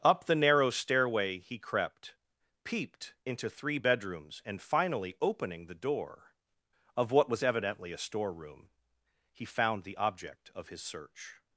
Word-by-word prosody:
Up 180 - +6
the 165 - +5
narrow 145 -3 +7
stairway 115 -7 +2
he 100 +6 -11
crept - - -3 0.5
peeped - - -6
into 120 -3 -5
three 150 +3 -2
bedrooms 100 - 0
and 100 -3 -7
finally 150 - +1
opening 85 -1 -2
the 90 - -13
door 80 - -5 0.6
of 125 -1 +1
what 145 +1 +7
was 115 +3 -1
evidently 105 -8 0
a - - -9
storeroom, 90 -8 -6 0.6
he - - -11
found 110 -3 +1
the 95 +2 -12
object 105 -4 -4
of - - -12
his - - -11
search. - - -11
110 Hz, 145 wpm, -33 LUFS, 95-130 Hz, 0.6 s, narrow